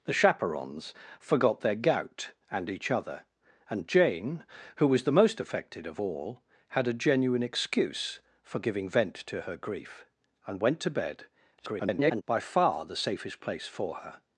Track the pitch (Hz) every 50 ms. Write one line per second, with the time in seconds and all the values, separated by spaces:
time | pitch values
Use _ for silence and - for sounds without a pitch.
0 | _ - - - - 196 165 - - 87 78 71 67 67 71 78 - - - -
1 | - - - _ - - 160 127 131 113 - - - 113 104 110 123 165 143 95
2 | - - _ - - - _ _ _ _ - 98 90 82 98 90 - - 131 110
3 | - - 71 - - _ _ _ _ _ _ _ _ - 120 101 85 - - 180
4 | 180 139 92 82 95 131 170 160 - _ - - - - - - 156 139 131 123
5 | - 147 139 175 220 214 - - - - - 90 - _ - 92 80 82 80 -
6 | - 95 82 71 73 98 123 - _ _ _ _ _ _ - 139 127 120 117 120
7 | - 151 139 131 131 127 123 120 120 120 - - - - - 240 147 82 - -
8 | - - - - _ _ _ _ _ - - 110 - 120 98 101 95 92 - 123
9 | 110 92 - - - - 101 92 - 98 87 78 - - 101 80 64 - - -
10 | - _ _ _ _ _ _ _ _ - 98 92 107 120 160 160 - 180 143 123
11 | 87 73 73 - - _ _ _ _ _ _ _ - - 110 95 101 98 101 -
12 | 139 151 135 107 - - 117 107 - - - 180 180 135 82 76 80 80 90 -
13 | - 127 101 - - 98 - _ - - 92 78 - - - - 107 85 78 -
14 | - 80 - - _ _ _